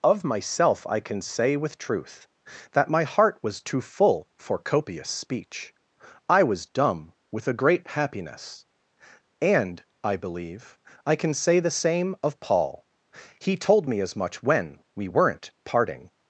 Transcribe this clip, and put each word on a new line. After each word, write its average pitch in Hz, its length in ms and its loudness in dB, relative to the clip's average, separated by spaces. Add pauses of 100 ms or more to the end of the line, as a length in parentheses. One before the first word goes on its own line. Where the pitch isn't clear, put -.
Of 185 200 2
myself 127 640 0
I 110 120 0
can 101 220 -6
say 127 340 -2
with 147 220 -6
truth, - 500 -8 (440)
that 139 180 2
my 160 140 2
heart 208 400 4
was 104 180 -6
too 131 200 -4
full 117 540 2
for - 220 -4
copious 92 540 -2
speech; - 640 -8 (520)
I 185 140 6
was 107 240 2
dumb 92 480 -2 (160)
with 107 180 -6
a 127 60 -2
great 143 360 2
happiness. 98 760 -8 (760)
And, 131 440 0 (180)
I 101 140 0
believe, 87 640 -10 (260)
I 151 120 2
can 156 160 -2
say 175 260 2
the 170 100 0
same 175 540 -2
of 147 160 -2
Paul. 82 460 0 (560)
He 190 160 0
told 190 320 4
me 110 120 0
as 95 140 -2
much 110 260 -4
when 98 440 0 (100)
we 101 140 -6
weren't 101 460 0 (120)
parting. 82 460 -2 (200)